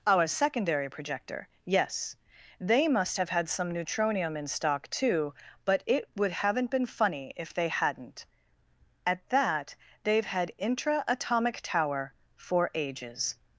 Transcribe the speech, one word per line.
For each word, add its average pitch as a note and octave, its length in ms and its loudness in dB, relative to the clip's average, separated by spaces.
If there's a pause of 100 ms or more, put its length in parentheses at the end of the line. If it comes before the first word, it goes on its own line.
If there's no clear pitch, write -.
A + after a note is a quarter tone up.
"Our F#3+ 180 6
secondary E3+ 640 0
projector, - 580 -8 (160)
yes. - 520 -2 (440)
They A#3+ 280 4
must G#3+ 320 2
have F3+ 100 0
had E3+ 220 0
some F3 240 -2
neutronium E3+ 640 0
in D3 100 -6
stock, C#3+ 420 -2
too E3 440 0 (320)
but F#3+ 200 2
it C4+ 300 0
would G3 160 2
haven't G#3+ 400 0
been B3+ 140 0
funny D#3 500 -2
if - 180 -8
they E3+ 140 0
hadn't, C#3 580 -2 (800)
at F3+ 220 0
that F3+ 480 0 (280)
they've G#3+ 220 2
had F3+ 320 -2
intra B3+ 480 0
atomic A#3+ 560 0
tower C#3+ 520 -2 (240)
for - 360 0
ages." C3+ 640 -6 (220)